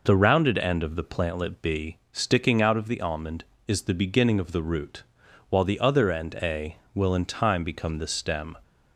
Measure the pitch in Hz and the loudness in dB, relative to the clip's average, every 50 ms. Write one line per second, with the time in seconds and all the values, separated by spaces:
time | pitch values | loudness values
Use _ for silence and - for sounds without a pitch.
0 | _ - 101 95 98 107 139 165 160 135 101 - - 90 87 85 82 78 78 85 | _ 4 6 6 6 6 6 4 4 2 2 0 0 0 0 0 -2 -2 -4 -6
1 | 82 - - - 90 85 87 90 87 - 95 _ - 85 78 76 78 80 - _ | -6 -6 -4 -2 -2 -2 -2 -4 -6 -6 -8 _ -4 -4 -4 -2 -6 -10 -12 _
2 | _ _ _ - - - 131 120 - 131 120 110 107 110 110 110 107 110 120 - | _ _ _ -8 0 0 0 2 4 2 2 4 4 2 2 0 -2 -6 -6 -4
3 | - 85 80 78 80 78 80 82 - _ _ _ _ - 104 92 - - 95 85 | -4 -4 -4 -4 -6 -8 -8 -10 -10 _ _ _ _ -4 -4 -2 0 -2 0 0
4 | 98 92 92 127 123 120 107 101 87 80 87 87 78 80 85 78 73 71 - - | -2 0 2 2 4 4 2 0 0 -2 -4 -4 -2 -2 -4 -4 -4 -8 -14 -20
5 | - _ _ _ _ - - - _ _ 98 95 92 90 104 - 117 131 143 143 | -20 _ _ _ _ -20 -20 -20 _ _ 2 2 2 2 0 2 2 2 4 4
6 | 113 95 82 80 80 80 - - - 85 78 78 76 78 - - _ _ _ 98 | 2 2 0 -2 -4 -6 -6 -4 -4 -4 -4 -4 -6 -8 -12 -14 _ _ _ 0
7 | 98 92 90 90 87 - - - 117 110 95 87 82 82 78 - - 85 80 78 | 0 2 2 0 0 -2 -4 -2 0 0 0 0 -2 -6 -6 -6 -6 -4 -4 -4
8 | 78 - - - - - 80 76 78 80 80 - - _ _ _ _ _ _ | -6 -6 -6 -6 -4 -4 -4 -4 -6 -10 -14 -18 -20 _ _ _ _ _ _